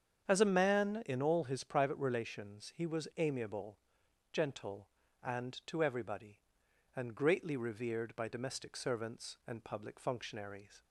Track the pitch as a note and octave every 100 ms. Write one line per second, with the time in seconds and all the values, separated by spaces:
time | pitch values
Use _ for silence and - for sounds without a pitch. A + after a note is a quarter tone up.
0 | _ _ - F#3+ G#3+ F#3 F#3+ G3+ G3+ G#3+
1 | A3+ B2+ C#3+ E3+ B2+ C3 - D3+ C#3 -
2 | C3+ A#2+ A2+ - G2+ G#2 - - E3 D#3+
3 | D3+ - D#3 C3 G#2+ G#2 G#2 G#2 _ _
4 | _ _ _ - D3 - G#2+ G2+ G2+ _
5 | _ _ B2+ B2 B2 - - E3 D3+ B2
6 | G2+ G2 G#2+ G#2 _ _ _ _ _ -
7 | A#2+ G#2+ D3 G3 F3+ C#3 A#2 G#2+ A#2+ A2+
8 | A#2 - A2 A#2+ B2+ - - - C#3 A#2
9 | A2+ B2 - - - A2+ - G#2+ G#2+ -
10 | - A#2+ - A2+ G2+ G2+ G#2 - _